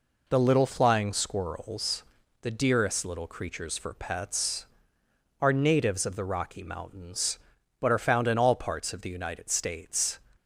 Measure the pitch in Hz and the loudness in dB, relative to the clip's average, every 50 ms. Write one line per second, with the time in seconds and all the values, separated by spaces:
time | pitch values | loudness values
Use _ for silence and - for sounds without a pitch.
0 | _ _ _ _ _ _ 139 131 123 123 131 131 135 - - - 131 120 113 107 | _ _ _ _ _ _ 2 4 6 6 6 6 4 2 2 4 4 6 6 4
1 | 104 101 98 - - - - 101 92 82 78 - - - 101 110 - - - - | 2 0 -2 -4 -4 -2 -2 -4 -4 -4 -6 -8 -8 -10 -8 -6 -4 -4 -4 -6
2 | - _ _ _ _ _ _ _ - 123 117 110 139 131 127 120 107 92 - - | -8 _ _ _ _ _ _ _ -8 -8 -4 0 2 4 4 4 2 2 0 -4
3 | - 90 87 85 85 - - - 95 85 - - 85 78 - - - 78 - _ | -4 -4 -8 -8 -8 -10 -10 -8 -8 -8 -8 -8 -8 -8 -8 -6 -8 -10 -10 _
4 | - - 90 90 95 - - - - - - - - _ _ _ _ _ _ _ | -8 -6 -6 -6 -6 -6 -4 -4 -2 -4 -4 -6 -10 _ _ _ _ _ _ _
5 | _ _ _ _ _ _ _ _ 139 139 135 135 139 151 160 151 123 110 92 95 | _ _ _ _ _ _ _ _ 2 2 4 4 4 4 4 4 4 2 0 0
6 | - 107 90 107 98 92 95 90 85 - - 98 90 85 87 85 87 87 - 98 | -4 -4 -4 -6 -4 -4 -2 -4 -4 -6 -8 -14 -12 -10 -10 -10 -10 -12 -12 -16
7 | 87 85 92 - - - - - _ _ _ _ _ _ _ _ 135 123 120 110 | -14 -10 -6 -4 -4 -4 -4 -6 _ _ _ _ _ _ _ _ 2 2 2 4
8 | - - 123 120 120 120 113 113 120 127 120 - - 101 82 80 - - - 87 | 4 2 2 4 4 2 2 4 4 4 4 2 -2 -6 -6 -4 -6 -8 -8 -8
9 | - 95 90 90 90 82 85 - - - - - - 95 85 80 87 _ - - | -8 -10 -8 -6 -8 -8 -8 -10 -6 -4 -4 -2 -2 -4 -8 -8 -12 _ -2 -2
10 | - - - - _ _ _ _ _ | -2 -2 -4 -8 _ _ _ _ _